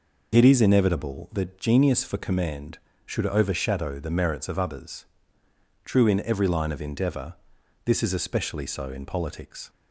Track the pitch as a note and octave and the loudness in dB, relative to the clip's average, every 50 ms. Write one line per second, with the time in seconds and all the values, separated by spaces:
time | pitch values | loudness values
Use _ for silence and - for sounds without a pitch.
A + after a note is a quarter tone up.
0 | _ _ _ _ _ _ - A#2 A#2 C3 C#3 B2 A#2 G2 G2+ G2+ F#2+ F#2+ E2+ D2 | _ _ _ _ _ _ 4 8 8 8 8 6 6 6 6 6 4 4 0 0
1 | - C#2+ C2+ C#2 - - - G2 F#2 F2+ F2+ _ - A2 A#2 B2+ C#3+ C#3+ B2+ - | -4 -6 -8 -10 -12 -8 -4 -4 -4 -4 -8 _ 0 4 4 4 6 4 2 0
2 | - - - G2 - - F#2 F2+ F2+ D#2+ D2 C#2+ C#2+ D#2 D#2 - _ _ _ _ | -2 -6 -6 -6 -2 -2 0 0 0 -2 -4 -8 -10 -14 -16 -18 _ _ _ _
3 | _ - - G#2+ F#2+ G2 - G#2+ G#2 F#2 F2+ - - - G2+ F2 E2+ D2 C#2 C#2+ | _ -8 -6 -4 -2 0 2 2 2 2 0 -2 -2 -2 -2 -2 -2 -4 -6 -6
4 | D2 D#2+ E2 F2+ F2+ E2 D2+ C#2 - - E2 F2+ F#2 E2 C#2+ C#2 D2 - - - | -6 -2 0 0 0 0 -2 -4 -6 -6 -4 -4 -4 -4 -6 -10 -12 -14 -16 -18
5 | - _ _ _ _ _ _ _ _ _ _ _ _ _ _ _ _ - - C3 | -18 _ _ _ _ _ _ _ _ _ _ _ _ _ _ _ _ 0 2 4
6 | A#2+ G#2+ G2 G2 - A2 A2+ G2 G2+ F#2 F2 D#2+ D#2 D#2 D2+ C#2 D2+ D2 D2 - | 4 4 4 2 0 -2 0 0 2 2 2 0 0 -2 -4 -6 -6 -8 -4 -4
7 | F#2 F2 - - C2+ D2+ - _ _ _ - _ _ _ _ _ _ A#2+ A2+ - | -4 -4 -4 -6 -10 -10 -14 _ _ _ -20 _ _ _ _ _ _ -2 0 0
8 | - F#2+ F2+ F2+ - - - A2+ - - - D2+ C#2 C2+ - - C#2 C2+ C2+ C2+ | 0 -2 -2 -4 -4 -4 -4 -4 -4 -4 -8 -8 -8 -8 -8 -8 -8 -8 -8 -10
9 | C#2 - - F2+ E2+ D2 - - C#2+ _ - - - - _ _ _ _ | -10 -6 -4 -4 -4 -4 -6 -10 -16 _ -16 -18 -18 -18 _ _ _ _